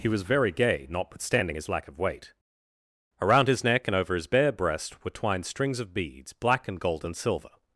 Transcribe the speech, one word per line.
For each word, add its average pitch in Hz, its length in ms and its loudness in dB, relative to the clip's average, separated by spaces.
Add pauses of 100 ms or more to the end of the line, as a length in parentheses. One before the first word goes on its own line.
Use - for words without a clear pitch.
He 117 60 -2
was 107 160 0
very 117 280 2
gay 85 380 0
notwithstanding 87 680 -2
his 76 120 -8
lack 85 220 -4
of 71 100 -18
weight. 85 340 -4 (880)
Around 120 280 6
his 127 180 2
neck 120 220 2
and 98 100 2
over 92 160 0
his 85 140 -2
bare 139 260 4
breast 85 500 -4
were - 80 -6
twined 95 360 -2
strings 139 320 -2
of 95 160 -10
beads, 69 400 -6
black 123 340 0
and 92 100 -8
gold 82 240 -2
and 85 140 -6
silver. 92 320 -2 (260)